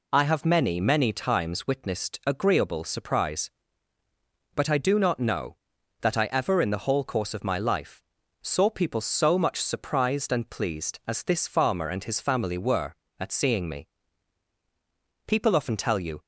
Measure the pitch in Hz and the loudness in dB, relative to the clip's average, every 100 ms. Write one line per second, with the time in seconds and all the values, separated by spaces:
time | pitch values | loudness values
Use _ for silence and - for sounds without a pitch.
0 | _ 139 143 156 165 170 113 87 101 151 | _ 2 4 2 4 4 4 2 2 2
1 | 120 - - 107 82 87 - 131 98 90 | 2 0 0 0 0 -4 -4 -4 -4 -6
2 | - - - 139 196 170 95 80 82 - | -6 -6 -4 0 2 4 2 -2 -4 -8
3 | - 123 80 76 - _ _ _ _ _ | -2 0 0 -4 -10 _ _ _ _ _
4 | _ _ _ _ _ - 147 151 185 208 | _ _ _ _ _ -4 0 2 2 2
5 | 190 - 117 87 62 - _ _ _ _ | 2 2 0 -2 -4 -12 _ _ _ _
6 | 110 110 110 131 131 190 117 101 - 143 | -2 0 0 0 0 2 2 0 0 0
7 | 135 113 107 104 101 90 117 90 73 - | 0 -2 -2 -4 -2 -2 0 -2 -4 -20
8 | _ _ _ _ - - 202 - 170 110 | _ _ _ _ -4 2 2 2 -2 -2
9 | - - 156 180 170 - - - - 143 | -4 0 2 4 0 -2 -6 -6 -2 0
10 | 127 143 - 123 117 - 98 78 - - | 0 -2 -2 -4 -4 -4 -4 -2 -8 -8
11 | - 113 - 175 - - 135 90 78 95 | -8 -6 -2 -2 0 2 2 0 -2 -4
12 | 107 107 - 131 95 90 107 107 71 _ | -4 -4 -2 0 -2 -2 0 0 -2 _
13 | _ _ 95 - 135 107 87 73 - _ | _ _ -8 -2 0 0 -2 -8 -12 _
14 | _ _ _ _ _ _ _ _ _ _ | _ _ _ _ _ _ _ _ _ _
15 | _ _ - 214 226 170 - 113 - 104 | _ _ -2 2 4 2 2 -2 0 0
16 | 85 76 | -2 -6